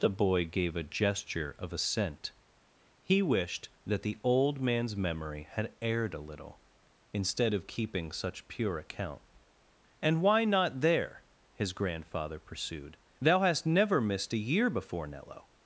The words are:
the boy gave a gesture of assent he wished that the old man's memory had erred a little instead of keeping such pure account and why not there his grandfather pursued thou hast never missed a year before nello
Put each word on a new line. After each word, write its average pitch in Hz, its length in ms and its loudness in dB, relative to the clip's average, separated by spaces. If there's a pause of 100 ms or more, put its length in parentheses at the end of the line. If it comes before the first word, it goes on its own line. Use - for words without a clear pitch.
the - 80 4
boy 95 360 4
gave 82 300 0
a 85 60 -2
gesture 82 760 -2
of 92 120 -6
assent 87 600 -4 (680)
he 190 220 2
wished 110 480 0 (160)
that 101 160 0
the 107 220 -4
old 135 360 2
man's 120 360 0
memory 80 480 -2
had 107 360 -6
erred 113 360 -2
a 76 40 -8
little 76 400 -12 (540)
instead 107 400 0
of 95 140 -2
keeping 90 440 -4
such - 360 -8
pure 98 320 -2
account 78 420 -8 (800)
and 160 220 2
why 214 200 6
not 185 380 2
there 151 420 2 (300)
his 98 180 0
grandfather 82 680 -4
pursued - 580 -10 (220)
thou 170 220 4
hast 175 260 2
never 180 340 4
missed 101 320 0
a 117 40 0
year 170 340 2
before 87 340 -4
nello - 440 -14 (160)